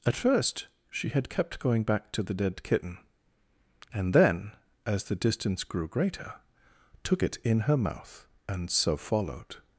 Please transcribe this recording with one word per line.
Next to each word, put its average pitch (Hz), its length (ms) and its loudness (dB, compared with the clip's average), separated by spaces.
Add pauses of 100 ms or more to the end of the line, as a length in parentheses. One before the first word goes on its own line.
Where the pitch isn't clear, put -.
At 120 120 2
first - 520 0 (220)
she - 200 -6
had 135 200 -2
kept - 300 -4
going 117 240 2
back 107 300 0
to 107 100 -2
the 92 120 -2
dead 95 300 -2
kitten, 87 360 -2 (920)
and 92 220 0
then 107 380 4 (340)
as 104 180 0
the 101 120 -4
distance 107 480 0
grew 82 240 -4
greater - 460 -2 (720)
took - 200 2
it - 200 -2
in 113 180 2
her 143 160 2
mouth - 500 -4 (220)
and 90 200 -4
so - 280 0
followed. 80 600 -4 (220)